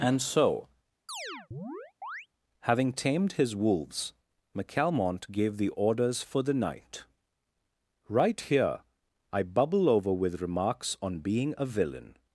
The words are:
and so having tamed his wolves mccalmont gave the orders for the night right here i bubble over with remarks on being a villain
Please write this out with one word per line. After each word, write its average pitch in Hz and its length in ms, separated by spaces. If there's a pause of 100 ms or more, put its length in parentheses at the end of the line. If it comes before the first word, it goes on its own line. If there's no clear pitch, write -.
and 127 180
so 123 480 (1900)
having 123 320
tamed 170 400
his 120 220
wolves 101 580 (420)
mccalmont 98 760
gave 104 260
the 104 120
orders 113 520
for - 220
the 139 100
night 104 520 (1000)
right 156 320
here 113 420 (520)
i 101 80
bubble 143 480
over 98 240
with 90 260
remarks 90 640
on 92 200
being 117 360
a 139 80
villain 71 540 (160)